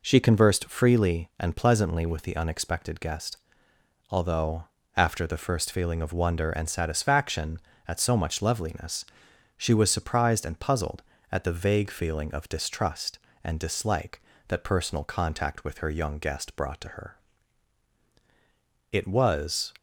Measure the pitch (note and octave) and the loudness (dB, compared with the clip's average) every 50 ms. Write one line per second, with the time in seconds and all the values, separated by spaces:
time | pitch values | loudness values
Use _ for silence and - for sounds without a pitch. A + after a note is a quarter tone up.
0 | - - - B2+ - B2 A2+ G2+ A2 G#2 G2 - - - - - B2+ B2 B2 A#2 | 2 6 6 6 8 8 8 8 8 6 6 4 -2 -6 -2 4 4 6 6 6
1 | G#2 F2+ E2+ E2+ E2+ _ _ _ F2+ F2 E2 - - A#2+ A#2+ G#2 G#2 E2 E2 E2 | 4 2 2 0 -4 _ _ _ -4 -4 -2 2 2 4 4 4 2 0 0 0
2 | E2 E2+ E2 D#2 - F#2+ - - E2 D#2+ D#2+ - - - E2+ D#2+ _ - E2 - | 0 -2 -4 -4 -6 -6 -4 -2 -2 -2 -2 -4 -4 -4 -4 -6 _ -10 -10 -6
3 | - E2 D#2 D#2 - - - _ _ _ _ _ _ _ _ _ _ _ _ _ | -6 -6 -6 -6 -8 -12 -12 _ _ _ _ _ _ _ _ _ _ _ _ _
4 | _ _ - F#2 E2+ E2+ E2 D#2+ D#2+ D#2 D#2+ E2 E2 _ _ _ _ _ _ - | _ _ -2 -2 0 0 0 0 0 -2 -2 -6 -8 _ _ _ _ _ _ 2
5 | F2 D#2+ - - F2 D#2 E2 - - - F2 E2 - - - F#2 F2 E2+ E2 E2 | 2 2 2 -4 -4 -4 -4 -6 -4 -4 -2 -2 -4 -4 -2 -2 -2 -2 -2 -2
6 | E2 D#2+ E2+ E2+ F2 E2+ E2+ D#2+ D#2+ D#2+ - - E2 E2 - - E2+ D#2+ D#2+ - | -4 -4 -2 0 0 0 2 0 -2 -2 -2 -4 -4 -4 -2 -4 -4 -2 -2 -2
7 | - - C#3+ C#3+ C#3 - - G2+ D#2 D#2 E2 E2+ _ _ _ _ _ - E2+ - | 0 2 2 2 2 -2 -6 -6 -4 -6 -8 -10 _ _ _ _ _ -10 -4 -2
8 | - - B2 A2 E2 D#2 - - G2 A2 B2 G#2+ E2+ D#2+ - - - - - - | 0 2 2 2 2 0 -2 -2 0 0 0 0 -4 -8 -8 -10 -10 -8 -8 -10
9 | - - _ - - - _ _ _ _ _ _ - - A#2 G#2+ G#2+ G#2 - G#2+ | -10 -12 _ -20 -20 -20 _ _ _ _ _ _ 2 4 6 6 6 4 2 0
10 | - - - A#2+ A#2+ A#2 A2+ G#2+ - E2+ E2+ - - - C#3 A#2 F2+ - - - | -2 0 2 4 4 4 2 2 0 -4 -8 -4 0 0 0 0 0 -4 -6 -12
11 | _ _ _ _ _ _ - F#2 - F2+ E2+ E2+ F2+ G2+ G#2 G#2 G2+ G2 - - | _ _ _ _ _ _ -6 -2 -2 -2 -2 0 2 2 4 2 2 -2 -4 -4
12 | F2 D#2+ D#2 D2+ D2+ D2+ - D2 - - - D#2 - - - - A2 E2 - - | -2 -2 -2 -2 -4 -4 -6 -8 -6 -6 -6 -6 -6 -6 -4 -2 -2 -2 -2 -4
13 | - - - _ _ _ _ _ - E2 D#2+ D#2+ E2+ D#2 - - - G#2+ G2+ E2 | -8 -10 -10 _ _ _ _ _ -6 -6 -4 -4 -4 -4 -6 -4 -2 0 0 -2
14 | - - - - _ _ _ _ _ - - - _ - G2 F2+ - - - D2+ | -2 -8 -16 -20 _ _ _ _ _ -4 -4 -4 _ 0 0 0 0 -2 -4 -4
15 | C#2+ - - - F2 E2 D#2 - - C#2+ - - _ D#2 - - - D#2 D2+ D#2+ | -6 -4 -2 -2 -2 -2 -2 -2 -4 -4 -6 -6 _ -10 -8 -6 -6 -4 -2 -2
16 | D#2 D2 D2 D2 D2+ D#2 C#2+ C2+ - - _ - C#2 C2+ C#2+ - - - - - | -4 -4 -4 -4 -4 -6 -6 -6 -10 -12 _ -6 -6 -6 -6 -12 -14 -14 -14 -14
17 | - - - _ _ _ _ _ _ _ _ _ _ _ _ _ _ _ _ _ | -16 -16 -18 _ _ _ _ _ _ _ _ _ _ _ _ _ _ _ _ _
18 | _ _ _ _ _ _ _ _ _ _ _ _ _ _ _ _ _ _ - G2 | _ _ _ _ _ _ _ _ _ _ _ _ _ _ _ _ _ _ -2 -2
19 | F2+ F#2 F#2 B2 C3 A2 E2 C#2+ D2+ D#2 - - - - _ - | 0 2 2 4 4 4 4 2 -2 -4 -4 -4 -4 -6 _ -18